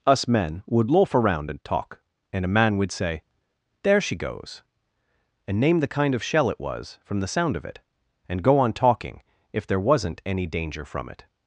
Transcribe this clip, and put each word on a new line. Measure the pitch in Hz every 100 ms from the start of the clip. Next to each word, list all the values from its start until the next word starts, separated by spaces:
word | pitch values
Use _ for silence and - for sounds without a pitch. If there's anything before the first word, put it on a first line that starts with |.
Us | - 135 -
men | 117 82 82
would | - 117 113
loaf | 170 196
around | 131 107 80 73
and | 71
talk; | - 82 - - _ _ _
and | 95
a | 92
man | 107 110 98
would | 98
say, | - 90 80 _ _ _ _ _ _
'There | 196 202
she | - 85
goes!' | 69 55 50 - _ _ _ _ _ _ _ _ -
and | 101
name | 139 170
the | 139
kind | 143 143
of | 123
shell | - 160 120
it | 78
was | 69 60 - -
from | _ 101
the | 95
sound | 170 170 85
of | -
it, | - _ _ _ _ -
and | 90
go | 90 143
on | 123
talking | - 127 113 65 - _ _ _
if | 110 -
there | 95
wasn't | 101 143 90 78 -
any | 95 90
danger | 85 80 73
from | 73 69 62
it. | - - _